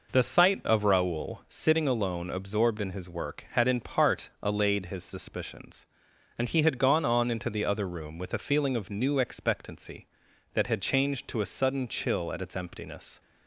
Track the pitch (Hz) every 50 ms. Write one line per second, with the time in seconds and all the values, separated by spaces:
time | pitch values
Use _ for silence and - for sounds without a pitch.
0 | _ _ - 131 123 - - - - 196 196 - - - 110 107 104 104 98 92
1 | 90 90 82 78 73 - 107 - - _ - - - 160 156 160 156 139 127 113
2 | 101 92 90 87 87 90 71 95 98 98 104 107 113 120 110 107 104 95 90 101
3 | 87 90 85 85 80 73 - - - - - 127 117 123 123 123 - - - -
4 | 156 131 95 - - - _ _ - 104 104 104 104 104 101 101 92 90 98 92
5 | - - - 92 - - - 90 85 - - 62 - - - - - _ _ _
6 | _ _ _ _ _ _ _ - 120 - - 160 151 160 139 120 135 131 147 160
7 | 160 127 120 120 120 123 117 113 - 123 104 107 92 78 101 104 101 92 87 85
8 | 78 76 78 85 90 - - 107 - - 143 151 143 135 131 117 98 - 101 101
9 | 123 139 147 139 123 - - - _ 117 104 - - - 82 - - - 76 69
10 | - _ _ _ _ _ _ _ _ _ _ 110 101 - 120 101 - - - 135
11 | 135 143 139 127 - - - 113 101 - - - 135 131 135 135 127 117 - -
12 | - 131 110 92 85 82 82 85 92 - - 95 90 87 - 87 82 80 76 73
13 | - - - - _ _ _ _ _